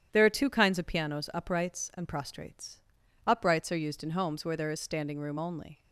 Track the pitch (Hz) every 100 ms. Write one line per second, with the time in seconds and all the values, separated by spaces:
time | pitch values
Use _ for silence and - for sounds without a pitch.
0 | _ 214 214 - 277 - 196 180 165 170
1 | 151 147 147 170 - 175 175 - - -
2 | 170 147 - - - - - - _ _
3 | _ _ - 233 185 160 - 170 151 147
4 | 156 170 175 151 170 160 156 156 - 156
5 | 147 147 147 147 170 165 - 151 _